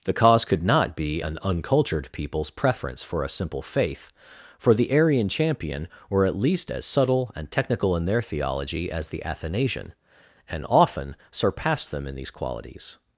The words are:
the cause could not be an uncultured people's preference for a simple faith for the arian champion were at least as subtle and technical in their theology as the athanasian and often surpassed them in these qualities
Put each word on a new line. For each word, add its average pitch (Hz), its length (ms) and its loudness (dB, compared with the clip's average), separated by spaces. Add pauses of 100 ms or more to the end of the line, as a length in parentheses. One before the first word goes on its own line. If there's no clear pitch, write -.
the 95 80 0
cause 113 320 6
could 82 180 0
not 127 320 2
be 78 260 -2
an 80 240 -4
uncultured 90 720 0
people's 76 380 -4
preference 71 520 -4
for 80 200 -4
a 67 60 -4
simple 76 340 -4
faith - 500 -4 (460)
for 117 160 6
the 113 160 2
arian 143 380 4
champion 82 600 -2 (200)
were 98 160 4
at 85 120 2
least 143 340 0
as - 140 -6
subtle 127 500 2
and 78 160 -8
technical 104 460 2
in 85 80 0
their 107 160 2
theology 71 680 -4
as 82 180 -4
the - 160 -8
athanasian 85 720 -4 (540)
and 73 200 -6
often 71 480 2 (140)
surpassed - 600 -2
them 71 160 -4
in 67 80 -6
these 65 160 -8
qualities - 680 -8 (180)